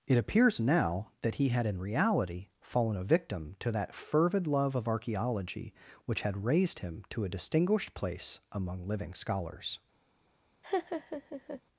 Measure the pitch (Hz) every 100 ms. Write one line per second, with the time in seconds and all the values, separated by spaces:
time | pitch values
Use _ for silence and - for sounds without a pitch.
0 | - 123 - 214 247 - 117 165 92 90
1 | 107 _ 117 110 135 120 110 92 98 117
2 | 208 170 92 87 95 _ - 123 113 101
3 | 95 175 - 92 76 - 120 107 98 -
4 | - 151 175 196 165 143 139 131 117 110
5 | - 104 120 107 90 - 98 - - -
6 | - 113 104 98 107 160 185 - 90 110
7 | - - 98 90 - 156 175 214 - -
8 | 92 85 - - _ 101 90 90 90 104
9 | 87 87 - 98 85 - - - _ _
10 | _ _ _ _ _ _ - 370 - 320
11 | - 294 - 277 - 277 _